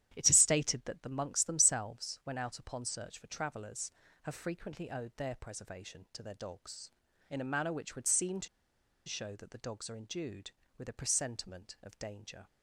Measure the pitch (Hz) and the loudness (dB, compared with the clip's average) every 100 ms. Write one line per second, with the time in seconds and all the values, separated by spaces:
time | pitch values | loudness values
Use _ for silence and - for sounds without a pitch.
0 | _ - - - - 156 143 127 - - | _ 4 10 10 10 8 6 0 -2 -6
1 | 131 135 143 - - 160 - 123 104 117 | -4 -2 0 0 0 8 8 6 -2 -6
2 | - - - 127 123 - - 127 120 - | -8 -6 -4 -2 -2 -4 -6 -4 -4 -4
3 | - - - - 151 113 107 - - _ | -8 -10 -12 -4 -2 -2 -8 -6 -8 _
4 | - - - - 175 175 196 156 165 131 | -20 -8 -8 -4 -4 -4 -6 -6 -4 -4
5 | 120 - 139 120 - 104 101 95 98 - | -4 -4 -4 -4 -8 -10 -10 -10 -10 -14
6 | 95 - 107 101 101 87 - - - _ | -16 -12 -10 -6 -8 -8 -12 -12 -14 _
7 | _ _ _ 139 131 143 160 156 - - | _ _ _ -4 0 0 0 -2 -6 -2
8 | - - 180 190 - _ _ _ _ _ | 2 4 2 -2 -6 _ _ _ _ _
9 | - - 104 101 98 117 123 107 - 113 | -10 -6 -6 -8 -12 -8 -8 -6 -8 -8
10 | 110 175 151 98 - _ _ - 123 - | -6 -4 -4 -6 -12 _ _ -10 -10 -4
11 | 131 - 135 113 - 90 98 - 101 - | 2 2 2 -4 -8 -12 -14 -16 -16 -8
12 | 110 101 101 87 87 _ | -8 -8 -12 -14 -18 _